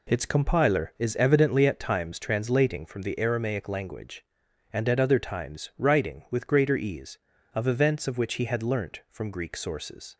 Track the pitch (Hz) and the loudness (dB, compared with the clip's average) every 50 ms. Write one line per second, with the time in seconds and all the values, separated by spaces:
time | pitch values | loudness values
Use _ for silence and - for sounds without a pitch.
0 | _ - 120 123 - - - 143 143 - 175 170 156 113 95 85 80 - _ _ | _ 0 -2 -2 0 0 0 2 2 4 4 4 4 4 4 2 0 -4 _ _
1 | 117 110 - - 127 135 151 147 156 127 107 139 139 139 - _ - - 107 90 | -4 -2 2 2 4 6 6 6 6 4 6 4 4 4 2 _ -2 -2 -2 -2
2 | 85 82 85 - - - 110 104 107 117 123 135 135 123 - 71 80 - - 101 | -2 -4 -8 -10 -4 -2 -2 -2 0 2 2 4 4 2 0 -6 -10 -10 -10 -6
3 | 92 101 82 - 110 117 117 117 113 107 104 101 - - 98 98 98 87 76 55 | -6 -6 -4 -2 0 0 0 -2 -2 -2 -4 -4 -4 -4 -6 -6 -6 -8 -10 -12
4 | 55 - - - _ _ _ _ _ _ _ _ _ _ - 107 110 123 120 131 | -14 -16 -16 -18 _ _ _ _ _ _ _ _ _ _ -4 -2 0 2 2 2
5 | 131 131 139 117 - - 101 90 78 67 76 76 - - _ - 113 139 151 151 | 4 4 4 2 2 -2 -8 -8 -8 -8 -10 -12 -14 -14 _ 0 2 4 4 4
6 | 110 80 67 67 - _ 123 123 - - 147 143 139 135 139 - - 104 85 69 | 2 0 -8 -10 -10 _ -4 -4 0 2 4 4 4 4 0 -2 -2 -6 -8 -8
7 | 67 - - _ _ _ _ _ _ _ _ 113 113 131 123 120 147 151 156 147 | -12 -16 -18 _ _ _ _ _ _ _ _ -2 0 0 2 2 2 2 2 -2
8 | - 139 123 123 117 - - - 120 113 123 110 110 117 131 123 92 73 - - | -4 -6 -2 -2 -2 -2 -2 -4 -2 -2 -2 -2 -2 -2 -2 -2 -4 -6 -10 -18
9 | _ _ _ - 110 107 90 90 85 80 - - - 90 80 76 - - - - | _ _ _ -8 -8 -6 -4 -6 -8 -6 -8 -8 -6 -6 -6 -6 -8 -12 -14 -14
10 | - - - | -16 -18 -16